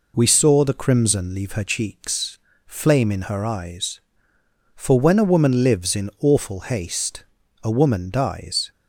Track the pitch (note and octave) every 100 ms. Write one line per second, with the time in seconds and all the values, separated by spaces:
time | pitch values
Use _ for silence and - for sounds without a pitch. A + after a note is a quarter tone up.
0 | _ - A#2 - D3+ C#3+ C#3 - - B2
1 | A2+ G2+ F2+ F#2+ G2 - G2 - G#2 -
2 | - - - - _ _ _ - D3+ C#3+
3 | A2 G2 F2+ G2+ A2 G#2+ F2 F2 - -
4 | _ _ _ _ _ _ _ - - B2+
5 | D3+ G3+ G3+ F3 D3 B2 B2+ G2+ F2+ G#2
6 | G2+ _ C#3+ C#3+ - F#2+ - A#2 E2+ -
7 | - - _ _ _ _ A2+ A2+ D#3 G2+
8 | F2+ B2+ B2 E2 - - - _